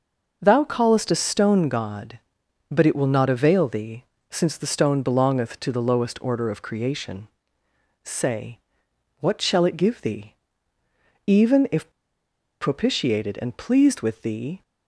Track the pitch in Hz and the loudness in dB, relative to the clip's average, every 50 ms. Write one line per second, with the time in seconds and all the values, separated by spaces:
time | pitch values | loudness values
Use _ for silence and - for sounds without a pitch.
0 | _ _ _ _ _ _ _ _ 175 196 220 277 302 - - - 233 226 220 214 | _ _ _ _ _ _ _ _ 4 4 4 4 2 0 -2 0 4 4 4 2
1 | - - 170 - - - - - 202 202 208 190 170 139 123 117 110 104 104 104 | 2 0 -2 -2 -2 -2 0 2 4 4 4 4 2 2 0 -2 -4 -4 -8 -10
2 | 107 113 113 - _ _ _ _ _ _ _ _ _ _ 147 139 160 156 - 143 | -12 -14 -18 -20 _ _ _ _ _ _ _ _ _ _ 0 2 4 4 2 2
3 | 139 135 139 135 131 127 131 120 143 151 185 196 156 113 - 107 107 113 113 120 | 0 2 2 2 2 2 2 2 4 4 4 4 0 0 -4 -8 -8 -8 -14 -16
4 | _ _ _ _ _ _ - - 180 160 - - 151 - - - 160 143 143 139 | _ _ _ _ _ _ -4 -2 -2 -2 -2 -4 -8 -8 0 0 2 2 2 0
5 | 123 135 123 127 131 135 135 127 117 - - _ - 147 120 123 120 120 123 123 | 0 0 2 2 2 2 2 0 -2 -4 -8 _ -6 -4 -4 -2 0 2 2 0
6 | 120 117 - - - 127 120 113 117 110 101 - - - 117 110 117 131 143 - | 0 -2 -6 -8 -6 -6 -4 -4 -4 -6 -6 -8 -10 -10 -8 -6 -4 -4 -6 -6
7 | - - 98 98 107 _ _ _ _ _ _ _ _ _ _ _ _ _ _ _ | -10 -12 -12 -14 -14 _ _ _ _ _ _ _ _ _ _ _ _ _ _ _
8 | _ - - - - 139 117 107 113 117 120 _ _ _ _ _ _ _ _ _ | _ -12 -8 -4 -4 -4 -4 -6 -10 -14 -16 _ _ _ _ _ _ _ _ _
9 | _ _ _ _ - 170 214 - - - - 180 175 180 - 151 170 220 240 - | _ _ _ _ -4 -4 -2 -2 -4 0 0 2 2 0 0 0 0 0 0 -2
10 | - 113 104 104 107 107 _ _ _ _ _ _ _ _ _ _ _ _ _ _ | -6 -6 -6 -6 -12 -18 _ _ _ _ _ _ _ _ _ _ _ _ _ _
11 | _ _ _ _ _ - 196 202 220 233 277 277 277 - - 156 - _ _ _ | _ _ _ _ _ 2 4 4 6 4 4 2 2 2 -2 -4 -4 _ _ _
12 | _ _ _ _ _ _ _ _ _ _ _ _ - 165 143 - - 254 - - | _ _ _ _ _ _ _ _ _ _ _ _ -4 -4 -2 0 -2 -2 -2 0
13 | - 127 107 107 107 104 98 - 117 123 - - - - 247 269 285 285 247 - | -2 0 0 0 -2 -6 -8 -6 -8 -8 -8 -10 -4 0 4 4 4 4 2 2
14 | - 110 110 _ - 117 107 110 120 135 180 190 _ _ _ _ _ | -4 -4 -4 _ -6 -6 -6 -4 -6 -8 -10 -10 _ _ _ _ _